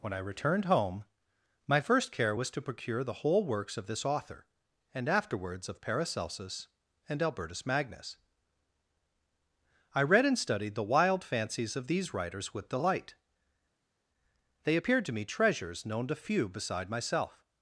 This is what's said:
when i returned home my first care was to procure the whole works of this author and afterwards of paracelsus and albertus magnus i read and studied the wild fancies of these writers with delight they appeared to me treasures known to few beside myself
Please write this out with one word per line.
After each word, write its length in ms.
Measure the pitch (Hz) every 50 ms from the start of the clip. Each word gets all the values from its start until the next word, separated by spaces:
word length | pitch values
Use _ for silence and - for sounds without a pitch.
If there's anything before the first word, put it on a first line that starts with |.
when 120 | - 107 98
i 160 | 95 92 101
returned 360 | 98 - - 143 175 208 196
home 400 | 175 190 131 104 92 90 101 - _ _ _ _ _ _ _ _ _ _ _ _
my 120 | - 139
first 360 | 147 143 - 240 262 - - -
care 220 | - 120 107
was 180 | 107 113 127 -
to 100 | - 147
procure 420 | 139 - 120 - - - 113 120
the 220 | 135 117 107 - -
whole 200 | 135 170 214 214
works 340 | 147 110 104 101 - - -
of 80 | 95
this 180 | 98 113 - -
author 420 | 139 147 139 - - 78 65 _ _ _ _ _ _ _ _ _ _
and 160 | _ 131 120 143
afterwards 600 | 180 208 202 - - 98 92 90 90 92 - -
of 120 | 101 -
paracelsus 880 | - - 110 135 165 - - - 87 80 - - 98 92 - - - _ _ _ _ _ _ _ _ -
and 140 | 151 147
albertus 420 | 165 160 123 95 85 80 87 - -
magnus 540 | 131 131 143 147 120 85 - - - - _ _ _ _ _ _ _ _ _ _ _ _ _ _ _ _ _ _ _ _ _ _ _ _ _ _ _ _ _ _ _ _ _ _ _ -
i 80 | 139
read 240 | 139 143 185 226 269
and 100 | 285 262
studied 380 | 220 - - 113 101 104 104 104
the 160 | 117 104 101
wild 340 | 127 151 175 190 190 185 -
fancies 500 | - 131 117 110 107 - - 117 104 -
of 120 | 139 127
these 260 | 131 170 190 190 -
writers 400 | - 98 87 87 - 101 95 -
with 160 | - 107 95 _
delight 460 | - 127 151 185 180 - - - - _ _ _ _ _ _ _ _ _ _ _ _ _ _ _ _ _ _ _ _ _ _ _ _ _ _ _ _ _ _
they 140 | 151 160
appeared 300 | 170 - - 254 262 196
to 60 | -
me 120 | 113 107 104
treasures 600 | - - - - - 113 - - 82 87 - -
known 220 | 110 107 113 123
to 80 | 127 151
few 340 | - - - 214 196 120
beside 400 | 95 90 107 - - 98 90 92
myself 560 | 90 117 120 - - 175 160 107 - - _ _ _ _ _